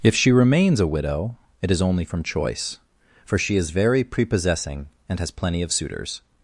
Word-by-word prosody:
If 110 0 +6
she 130 - +6
remains 140 +8 +6
a 90 - +3
widow, 75 +9 -3 0.2
it 95 - -2
is 95 -1 +2
only 90 -2 +1
from 85 -2 -6
choice, - - -4 0.5
for - - 0
she 105 - 0
is 85 -5 0
very 115 +9 +2
prepossessing 90 - -2 0.2
and 95 -1 -4
has 85 -2 -4
plenty 85 -1 -3
of 85 - -5
suitors." - - -3
95 Hz, 185 wpm, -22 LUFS, 85-120 Hz, 0.5 s, If